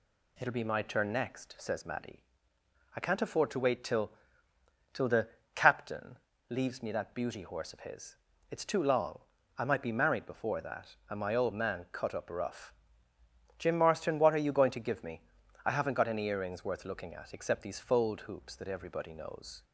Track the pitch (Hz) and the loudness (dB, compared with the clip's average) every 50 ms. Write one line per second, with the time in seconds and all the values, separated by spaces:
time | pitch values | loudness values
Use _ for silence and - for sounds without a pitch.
0 | _ _ _ _ _ _ _ - 120 123 117 123 113 110 110 107 107 - - 107 | _ _ _ _ _ _ _ -6 -6 -4 -2 -2 0 0 0 0 0 0 0 0
1 | 104 104 107 127 123 - - - - _ - - - - 92 - - 85 78 - | 2 2 0 -2 -2 -2 -6 -16 -18 _ -18 -12 -4 -2 -2 -2 -2 -6 -6 -6
2 | - - - - _ _ _ _ _ _ _ _ _ _ _ _ _ _ - - | -8 -10 -18 -20 _ _ _ _ _ _ _ _ _ _ _ _ _ _ -10 -6
3 | - - 180 - 226 - - 165 147 123 - 135 123 127 123 - - - 127 110 | -2 -2 0 0 -2 0 2 2 2 2 0 2 2 2 2 2 0 0 2 2
4 | 104 - - _ _ _ _ _ _ _ _ _ _ _ _ _ _ _ _ - | 2 0 -6 _ _ _ _ _ _ _ _ _ _ _ _ _ _ _ _ 0
5 | 135 120 120 113 107 - - _ _ _ _ - - 151 143 - - - - - | 2 4 6 4 4 2 -8 _ _ _ _ 8 8 8 8 8 -6 -10 -10 -10
6 | - - 123 - _ _ _ _ _ _ 117 127 131 127 120 - - 110 104 107 | -10 -14 -20 -20 _ _ _ _ _ _ -2 0 0 -2 -2 -4 -6 -2 -2 -2
7 | 98 - - 123 120 120 104 107 85 - 92 82 - - - - - - - - | -4 -4 -4 -4 -4 -2 -4 -6 -10 -6 -6 -6 -6 -8 -10 -12 -12 -12 -12 -12
8 | - - - _ _ _ _ _ _ _ - - - - - 196 151 139 131 117 | -14 -18 -20 _ _ _ _ _ _ _ -10 -10 -6 -2 0 2 4 4 4 4
9 | 90 78 80 - - _ _ _ _ _ _ - 123 131 143 131 - 117 110 117 | 2 -2 -6 -12 -18 _ _ _ _ _ _ -4 2 2 2 2 2 -2 0 2
10 | 139 160 135 107 - - 85 - - 110 95 82 - 78 - - - - - _ | 2 2 2 0 -2 -8 -12 -6 -4 -2 -2 -2 -4 -6 -10 -10 -12 -16 -20 _
11 | _ - 104 104 104 101 110 123 123 117 101 107 113 110 95 87 87 - - - | _ -8 -6 -2 0 0 2 2 2 2 0 0 -2 -2 -2 -4 -8 -12 -6 -4
12 | - 104 - 90 - - 87 87 82 - - - - - - _ _ _ _ _ | -4 -2 -2 -4 -6 -6 -4 -4 -4 -4 -6 -10 -20 -20 -20 _ _ _ _ _
13 | _ _ _ _ - _ _ _ _ _ _ - - 165 170 170 165 165 160 - | _ _ _ _ -20 _ _ _ _ _ _ -2 0 0 4 6 6 6 6 4
14 | - 170 160 147 156 156 156 156 151 147 139 143 135 127 - 123 110 123 110 - | 0 -2 2 6 6 6 6 6 0 2 4 6 4 4 4 -2 -4 -4 -4 -4
15 | - 82 80 - _ _ _ - _ _ _ - - - - 143 139 139 127 127 | -6 -10 -10 -10 _ _ _ -20 _ _ _ -4 -2 0 0 2 0 0 2 2
16 | 113 117 110 107 104 104 101 98 92 90 90 87 - 101 90 - - 95 95 - | 2 2 2 -2 -2 -2 -2 -2 -2 -4 -6 -6 -6 -6 -6 -6 -6 -8 -8 -8
17 | 92 85 78 73 - - - 127 - - 117 - - 101 98 - - - 131 120 | -8 -12 -12 -12 -12 -14 -14 -8 -2 -2 -2 -2 -2 -10 -10 -10 -2 2 2 2
18 | 117 110 101 - - - 95 - - - - - - 95 95 90 90 87 - 78 | 2 0 -4 -6 -10 -12 -12 -12 -12 -16 -14 -12 -8 -8 -8 -8 -8 -8 -8 -8
19 | 76 90 80 78 73 - - - - - - - _ _ | -8 -8 -12 -12 -12 -12 -12 -12 -14 -16 -16 -18 _ _